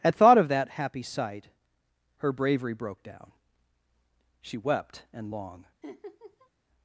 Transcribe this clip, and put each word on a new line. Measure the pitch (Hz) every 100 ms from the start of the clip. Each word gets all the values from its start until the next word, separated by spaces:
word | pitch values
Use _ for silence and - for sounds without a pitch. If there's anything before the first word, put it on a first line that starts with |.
At | 165
thought | - 220 247
of | 151
that | 135 131
happy | - 139 135
sight, | 120 - 113 104 - _ _ _ _ _ _ _
her | 147
bravery | 127 135 139 123
broke | 113 110 95
down. | 104 98 - _ _ _ _ _ _ _ _ _ _ _
She | - 120
wept | 120 123 - - -
and | 113 107
long. | 107 95 87 90 _ 294 - 392 - 453 _ 523 _ _ _